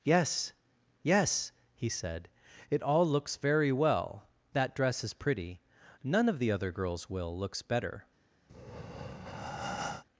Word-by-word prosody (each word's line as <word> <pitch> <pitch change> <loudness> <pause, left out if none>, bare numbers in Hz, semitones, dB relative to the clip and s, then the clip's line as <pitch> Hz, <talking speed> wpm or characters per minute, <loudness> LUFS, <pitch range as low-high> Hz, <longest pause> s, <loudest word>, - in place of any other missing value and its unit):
"Yes, 165 0 +4 0.5
yes," - - +4 0.2
he 115 - -3
said, 85 -7 -5 0.4
"it 145 - +1
all 155 +5 +5
looks 145 -3 0
very 145 0 +3
well; 130 -7 +1 0.3
that 130 -2 +1
dress 130 -2 +1
is 110 - -4
pretty. 90 - -3 0.4
None 215 - +4
of 220 - +1
the 120 -3 +2
other 100 -2 -1
girls 90 -1 -4
will 85 -2 -5
looks 100 +1 -4
better. 120 0 -3
125 Hz, 125 wpm, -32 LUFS, 95-145 Hz, 0.5 s, all